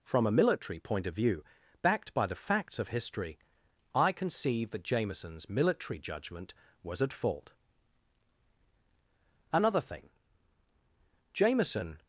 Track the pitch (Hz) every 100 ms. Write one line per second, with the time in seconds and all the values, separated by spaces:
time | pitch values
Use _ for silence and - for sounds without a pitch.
0 | - 127 107 117 233 190 - 85 - 101
1 | 90 85 117 85 - _ _ _ 170 214
2 | - - 98 92 - 208 - - 101 117
3 | - - 85 76 _ _ _ _ _ 127
4 | 170 190 185 - 143 117 113 104 - 120
5 | 107 92 85 80 - 104 170 170 - 104
6 | - 76 - 85 95 - _ _ 82 87
7 | 135 - 110 71 - _ _ _ _ _
8 | _ _ _ _ _ _ _ _ _ _
9 | _ _ _ _ _ 165 214 196 - 78
10 | - _ _ _ _ _ _ _ _ _
11 | _ _ _ - 214 254 - 110 85 78